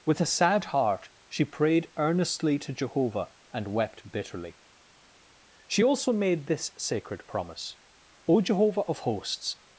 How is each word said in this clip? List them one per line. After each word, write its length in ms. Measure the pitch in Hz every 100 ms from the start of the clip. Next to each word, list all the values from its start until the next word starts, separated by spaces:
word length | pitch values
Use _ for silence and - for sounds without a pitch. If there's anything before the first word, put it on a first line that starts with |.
With 140 | - 151
a 60 |
sad 400 | 170 - 175 208
heart 440 | - 139 113 95 - - _
she 180 | -
prayed 460 | 143 - 151 165 160
earnestly 600 | - 151 175 170 - 156 143
to 140 | -
Jehovah 580 | 135 127 139 127 104 85 - -
and 140 | 120 101
wept 440 | 107 107 - 104
bitterly. 460 | 107 - 92 85 - - - _ - - - _ - _ - -
She 160 | -
also 300 | 240 269 -
made 340 | 214 196 170 139
this 260 | 156 - -
sacred 500 | - 110 - 98 -
promise: 500 | 101 87 80 - - - _ - - -
"O 140 | 196
Jehovah 420 | 190 190 214 196
of 180 | - 151
hosts! 580 | 135 101 - - - - _